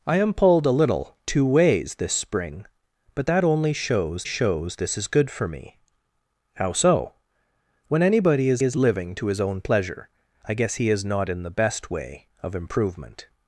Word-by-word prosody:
I 155 - +2
am 210 +2 +2
pulled 175 -6 +5
a 135 - +4
little 155 +5 0
two 140 -3 +2
ways 155 +5 +3
this - - -4
spring 85 -5 -3 0.5
but 140 - -4
that 175 +3 +2
only 155 -2 +2
shows 85 - -2
shows 85 +3 -2
this - - -3
is 105 0 -3
good 145 -2 +2
for - - -5
me." 70 -6 -14 0.8
"How - - -3
so?" - - +3 0.7
"When 155 +3 +1
anybody 175 -10 +4
is 130 +1 +2
is 130 -2 0
living 95 -9 +1
to 110 - -6
his 100 0 -2
own 95 -1 -3
pleasure, 100 -7 -2 0.4
I 110 - -2
guess 115 -2 -1
he 115 -3 0
is 100 -2 +1
not 100 -1 -2
in 90 -1 -5
the 85 - -9
best 110 +4 -2
way - - -9
of - - -8
improvement." 90 -2 -5
115 Hz, 185 wpm, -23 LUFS, 95-150 Hz, 0.8 s, pulled